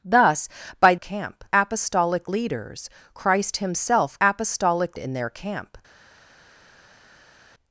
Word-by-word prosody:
Thus, 195 -7 +4 0.3
by 185 -1 +8
camp 195 +3 -10
apostolic 185 -4 +1
leaders, 220 +5 -6 0.2
Christ 195 0 0
Himself 195 -1 0
apostolic 190 -4 +1
in 130 - -8
their 120 -2 -5
camp. 200 - -10
190 Hz, 85 wpm, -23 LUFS, 175-205 Hz, 0.3 s, by